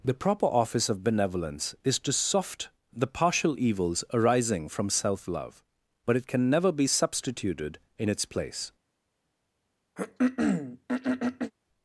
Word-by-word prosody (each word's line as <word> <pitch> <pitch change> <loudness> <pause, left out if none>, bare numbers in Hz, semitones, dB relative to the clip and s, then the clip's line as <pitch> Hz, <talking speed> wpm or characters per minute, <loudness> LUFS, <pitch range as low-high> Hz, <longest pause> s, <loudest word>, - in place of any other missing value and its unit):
The 130 0 0
proper 200 +9 +1
office 120 -1 +2
of 100 -4 -2
benevolence 90 -9 -1
is 135 -3 +3
to 140 - -2
soft 195 +8 +1 0.2
the - - -1
partial 170 -3 +2
evils 90 -8 +1
arising 115 -8 +3
from 105 -3 -3
self 100 -1 0
love, 80 -6 -7 0.4
but 120 - +4
it 130 0 -2
can 125 -1 +1
never 170 +7 +4
be 140 -3 +1
substituted 120 - 0 0.2
in 110 -1 -2
its 105 - +1
place. - - -6
115 Hz, 120 wpm, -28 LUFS, 95-135 Hz, 0.4 s, but